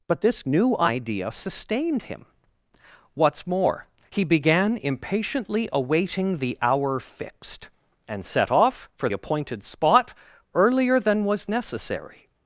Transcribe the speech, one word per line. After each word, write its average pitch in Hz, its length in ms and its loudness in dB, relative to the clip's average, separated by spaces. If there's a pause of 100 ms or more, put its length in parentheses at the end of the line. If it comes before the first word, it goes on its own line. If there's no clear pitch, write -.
But 170 140 0
this 233 240 0
new 196 320 2
idea 113 540 0
sustained - 720 -4
him; - 220 -12 (880)
what's 147 320 2
more, 180 420 0 (220)
he 202 140 0
began 165 540 2
impatiently 208 960 -4
awaiting 170 680 0
the 131 240 -2
hour 135 380 2
fixed, - 720 -14 (380)
and 101 180 -8
set 110 240 2
off 196 460 2
for 127 160 -2
appointed 131 520 -4
spot 190 500 2 (400)
earlier 254 440 4
than 208 260 2
was 202 240 -2
necessary. 110 840 -6 (160)